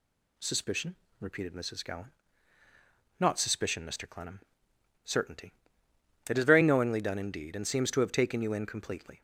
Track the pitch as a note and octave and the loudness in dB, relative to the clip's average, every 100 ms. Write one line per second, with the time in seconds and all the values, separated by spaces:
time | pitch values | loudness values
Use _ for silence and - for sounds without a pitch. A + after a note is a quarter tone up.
0 | _ _ _ _ - - - G2 E3 F#3 | _ _ _ _ -4 -4 -4 -6 -6 -12
1 | _ _ G2 - F2+ F2+ - - - F2 | _ _ -12 -8 -8 -8 -10 -10 -10 -10
2 | A2+ _ _ _ _ _ _ _ _ _ | -12 _ _ _ _ _ _ _ _ _
3 | _ _ F3+ - - - G#2 - E2 - | _ _ 0 0 -2 0 0 -2 -6 -10
4 | - - F2 F#2+ _ _ _ _ _ _ | -12 -12 -14 -14 _ _ _ _ _ _
5 | - C3 - - F2 _ _ _ _ _ | -2 -2 -2 -10 -18 _ _ _ _ _
6 | _ _ - B2 B2+ D#3+ D#3+ C3+ A#2+ A2 | _ _ -2 2 8 8 8 6 4 2
7 | G#2 G2 G2+ E2+ D2+ G2 G#2 C3+ B2+ - | 0 -2 -4 -8 -8 -6 -2 0 0 2
8 | A#2 - B2 A#2 A2 G#2 G#2+ A2 - F2+ | 2 2 0 0 -2 -2 -4 -8 -8 -10
9 | - - | -12 -20